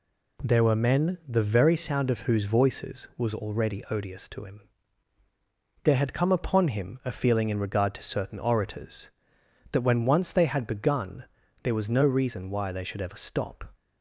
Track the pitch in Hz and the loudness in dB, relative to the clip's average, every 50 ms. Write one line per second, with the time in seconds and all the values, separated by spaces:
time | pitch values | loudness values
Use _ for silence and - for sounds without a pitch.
0 | _ _ _ _ _ _ _ - 139 117 120 117 117 113 110 110 117 120 131 139 | _ _ _ _ _ _ _ -10 0 2 4 4 4 4 4 2 2 2 4 2
1 | 151 170 185 - _ 143 117 117 107 104 107 120 135 160 170 156 - - 143 139 | 2 0 -2 -6 _ 0 0 2 2 4 4 6 6 6 4 2 0 0 0 0
2 | 139 127 123 - - - 113 107 101 101 110 117 135 135 - - - - - - | 0 0 -2 -2 0 0 0 0 2 2 4 4 4 4 2 -2 -8 -10 -12 -14
3 | - - _ - 120 107 107 - 107 107 104 113 110 110 101 101 - - 110 107 | -16 -16 _ -4 -4 -4 -4 -4 -6 -4 -2 -2 -2 -2 -2 -6 -6 -4 -6 -4
4 | 101 95 92 92 - - - - 104 95 98 104 - _ _ _ _ _ _ _ | -4 -8 -10 -10 -10 -10 -10 -12 -12 -12 -16 -18 -20 _ _ _ _ _ _ _
5 | _ _ _ _ _ _ _ _ _ _ _ _ _ _ _ _ _ 156 139 127 | _ _ _ _ _ _ _ _ _ _ _ _ _ _ _ _ _ 2 4 4
6 | 143 131 - - 175 185 185 175 - - - 190 185 151 101 104 90 95 113 131 | 0 -2 -2 -2 2 2 2 0 0 0 2 2 2 2 -2 -4 -6 -8 -10 -10
7 | _ 127 - - - 123 117 113 110 110 104 104 101 98 - 104 101 101 - - | _ -10 -6 0 2 2 4 4 2 0 0 -2 -2 0 2 2 2 2 -2 -4
8 | - - - 104 95 - - 95 - 117 120 110 98 - - 73 - - - - | -4 -2 -2 -2 -4 -4 -8 -4 -2 0 0 0 0 -4 -8 -12 -12 -10 -10 -12
9 | - - _ _ _ _ _ _ _ _ _ _ _ - - 131 120 123 120 120 | -12 -12 _ _ _ _ _ _ _ _ _ _ _ -2 -2 0 2 4 2 4
10 | 117 123 139 175 185 - - 185 170 143 - 143 120 107 110 101 - 143 143 131 | 4 4 4 4 2 2 2 2 2 2 2 -4 -4 -4 -8 -2 0 0 0 0
11 | 101 90 90 123 - _ _ _ _ _ _ _ _ 131 117 110 104 104 120 127 | -4 -6 -10 -16 -18 _ _ _ _ _ _ _ _ -2 -2 0 -2 0 2 2
12 | 147 143 127 135 135 123 - 95 92 95 98 101 101 95 92 92 92 - - 101 | 2 4 2 2 0 -2 -4 -6 -8 -6 -4 -4 -4 -4 -6 -6 -8 -8 -6 -6
13 | 95 87 - - - - _ 143 113 - - _ - - - _ _ _ _ _ | -6 -6 -6 -10 -10 -4 _ -4 -4 -4 -10 _ -16 -18 -18 _ _ _ _ _